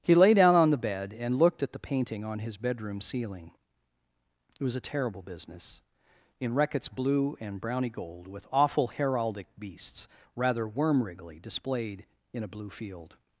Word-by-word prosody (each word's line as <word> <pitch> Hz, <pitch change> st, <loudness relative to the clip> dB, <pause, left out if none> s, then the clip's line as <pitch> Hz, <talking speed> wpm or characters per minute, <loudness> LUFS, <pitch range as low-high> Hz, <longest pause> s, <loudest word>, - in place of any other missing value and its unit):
He 170 Hz, -, +6 dB
lay 190 Hz, +5 st, +10 dB
down 180 Hz, -4 st, +9 dB
on 165 Hz, -2 st, +8 dB
the 150 Hz, -, +3 dB
bed, 100 Hz, -3 st, -4 dB
and 120 Hz, +2 st, -1 dB
looked 170 Hz, +2 st, +5 dB
at 140 Hz, -, -2 dB
the -, -, -9 dB
painting 125 Hz, -6 st, -3 dB
on 110 Hz, 0 st, -6 dB
his 110 Hz, -1 st, -7 dB
bedroom 110 Hz, -4 st, -4 dB
ceiling. 100 Hz, -8 st, -5 dB, 1.1 s
It -, -, -6 dB
was 130 Hz, -2 st, -1 dB
a 130 Hz, -, -4 dB
terrible 125 Hz, -9 st, -4 dB
business 85 Hz, -1 st, -11 dB, 0.6 s
in 120 Hz, -2 st, -3 dB
reckitt's 150 Hz, 0 st, +1 dB
blue 140 Hz, +2 st, 0 dB
and 100 Hz, -3 st, -8 dB
browny 125 Hz, +2 st, -2 dB
gold, 90 Hz, -5 st, -11 dB
with 100 Hz, +1 st, -13 dB
awful 140 Hz, -2 st, +3 dB
heraldic 115 Hz, -8 st, -2 dB
beasts, 100 Hz, -6 st, -6 dB, 0.3 s
rather 120 Hz, -2 st, 0 dB
worm 140 Hz, +4 st, +2 dB
wriggly, 85 Hz, -5 st, -12 dB
displayed 110 Hz, -1 st, -5 dB, 0.3 s
in 120 Hz, -, -5 dB
a 110 Hz, -, -6 dB
blue 105 Hz, +1 st, -11 dB
field. 95 Hz, -8 st, -12 dB
115 Hz, 170 wpm, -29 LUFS, 100-135 Hz, 1.1 s, lay